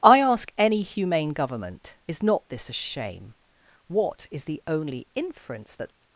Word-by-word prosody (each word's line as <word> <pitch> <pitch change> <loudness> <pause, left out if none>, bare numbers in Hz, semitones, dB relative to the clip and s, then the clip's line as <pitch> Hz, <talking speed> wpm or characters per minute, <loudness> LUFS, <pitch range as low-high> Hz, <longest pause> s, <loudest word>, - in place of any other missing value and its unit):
I 255 - +13
ask 255 -4 +4
any 215 0 +5
humane 180 -6 0
government, 125 - -5
is 165 +3 -5
not 215 -1 +3
this - - -3
a - - -11
shame? - - -3 0.5
What 205 +4 -1
is 145 -2 -4
the 155 -1 -6
only 155 -6 -3
inference 325 +5 -7
that - - -8
170 Hz, 155 wpm, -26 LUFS, 150-215 Hz, 0.5 s, I